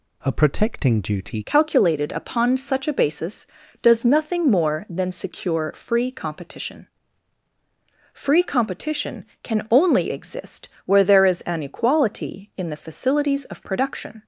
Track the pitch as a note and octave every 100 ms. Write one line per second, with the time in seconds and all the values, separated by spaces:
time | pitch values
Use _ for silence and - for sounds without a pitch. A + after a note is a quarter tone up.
0 | _ _ C#3 - D3 - A3 - C3 A2+
1 | G2 G2+ - G#2+ - D4 D#4 C4+ F#3 D3+
2 | D3 - - A#3+ A#3+ C4 - C4+ D4+ C4
3 | D3+ - E3+ - - - - _ A#3 A3+
4 | A#3 D4 D4+ F4 D#4+ G3 D#3 D#3 G3+ E3+
5 | F3+ F3+ - - F3+ E3 D#3 - - A#3
6 | B3+ B3+ D#3 - - - - D3 F3+ _
7 | _ _ _ _ _ _ _ _ _ _
8 | _ - - D#4+ F4 C4+ A3 F3 - D#4
9 | - - - _ - A3 - B3 F4+ A3
10 | E3 C#3 - - - - - _ - G3+
11 | F#3+ G3 F#3+ F3+ - E3 C#3 - A#3 D#4
12 | A3+ - D3 - G3 - F3 D3+ - -
13 | B3+ D4 C#4+ C#4 - - - F#3+ C4+ -
14 | - A3